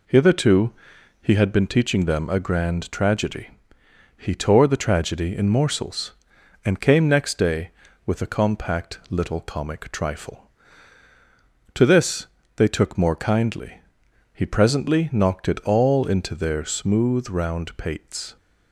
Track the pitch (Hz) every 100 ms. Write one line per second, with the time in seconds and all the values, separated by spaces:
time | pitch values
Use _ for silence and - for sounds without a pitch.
0 | _ 131 170 175 120 95 113 _ - -
1 | _ _ - 104 98 101 95 123 117 104
2 | 85 78 78 95 87 87 85 85 - -
3 | 101 104 85 - - - _ _ _ _
4 | _ _ - 90 - 107 143 135 - 87
5 | 82 87 85 98 101 117 147 - - -
6 | - _ _ _ _ _ - 95 - 151
7 | 156 143 - - 87 80 87 _ - _
8 | - 90 - - 107 107 - 85 - -
9 | - 87 82 82 - - 73 78 - -
10 | 78 76 - - _ _ _ - - _
11 | _ _ _ _ _ _ _ - 127 180
12 | - - - _ _ - 107 - 101 -
13 | 85 80 - 110 113 - - - _ _
14 | _ _ _ - - - 110 139 135 160
15 | 165 117 95 92 - - - 107 131 139
16 | 123 95 - 80 82 76 73 - 98 104
17 | 123 123 127 90 85 82 82 - 87 78
18 | _ - - - _ _ _